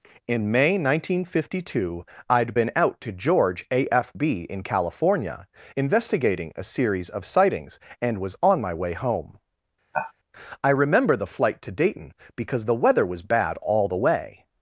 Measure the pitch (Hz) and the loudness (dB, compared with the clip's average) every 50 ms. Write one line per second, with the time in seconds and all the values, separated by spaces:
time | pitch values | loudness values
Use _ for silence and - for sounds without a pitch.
0 | _ - - - _ - 120 117 107 104 110 123 139 165 196 202 151 131 143 165 | _ -20 -20 -16 _ -2 -2 0 0 2 4 4 4 4 2 2 2 0 0 0
1 | - - 180 180 180 - - 165 147 - - 185 175 - - 123 95 85 85 85 | 0 0 -2 -2 -2 -2 -2 -2 -2 -2 -6 -6 -6 -2 -2 -2 -2 -2 -4 -8
2 | - - - - - - 123 123 120 117 104 120 113 113 - 160 170 147 - _ | -10 -14 -20 -20 -2 2 2 2 2 2 2 0 0 2 2 2 2 2 0 _
3 | - 120 98 90 98 143 185 165 107 92 92 - - _ 127 127 139 - - 123 | -12 -10 -10 -4 0 2 4 4 4 2 0 -4 -6 _ 0 0 0 2 2 0
4 | 120 - _ 98 147 160 120 87 85 - 98 98 92 - 113 95 87 85 - - | 0 -2 _ -4 -2 -2 -2 -4 -6 -8 -8 -10 -6 -2 0 0 0 -2 -2 0
5 | 156 180 202 170 107 80 64 - - _ _ - - - - 135 135 139 180 226 | 2 2 2 2 -2 -6 -8 -10 -14 _ _ -20 -20 -8 -4 -2 0 2 2 0
6 | 226 - - 165 123 110 95 85 85 78 - - 95 - - - 127 110 98 92 | 2 0 -2 2 2 2 2 0 -4 -8 -8 -10 -10 -8 -2 0 0 0 0 -2
7 | 90 - - 104 95 - - 185 196 196 120 82 73 - - - - - - _ | -4 -6 -8 -8 -8 0 2 4 4 4 2 -2 -8 -12 -18 -18 -20 -20 -8 _
8 | 120 120 113 98 92 95 92 _ - 190 196 147 107 90 85 82 90 87 85 - | -2 -2 -2 -2 -4 -6 -4 _ 2 2 2 2 0 -4 -4 -4 -4 -4 -4 -4
9 | - 123 110 87 76 - - - _ _ _ _ _ _ _ _ _ _ _ - | -2 -2 -2 -2 -4 -8 -18 -20 _ _ _ _ _ _ _ _ _ _ _ -6
10 | - - _ _ _ _ - - - - - _ - 139 139 135 143 139 165 233 | -6 -6 _ _ _ _ -20 -20 -18 -18 -10 _ 2 2 4 4 4 4 4 4
11 | 277 196 139 101 98 - - - 127 110 - - - - 95 90 156 185 - - | 4 4 2 0 0 -8 -2 0 0 0 0 -2 -12 -12 -2 0 0 0 0 -4
12 | 85 69 - _ - - _ - 113 - - 120 107 110 117 120 160 254 269 147 | -16 -18 -20 _ -20 -16 _ -8 -6 -4 -4 -4 0 0 0 2 4 4 4 4
13 | 110 90 90 87 85 - 117 117 98 82 82 - - 87 104 110 101 95 92 92 | 2 0 -2 -8 -2 0 0 0 2 0 -4 -6 -2 0 2 2 2 0 0 0
14 | 113 156 160 90 71 52 50 _ _ _ _ _ | 2 0 0 0 -4 -10 -16 _ _ _ _ _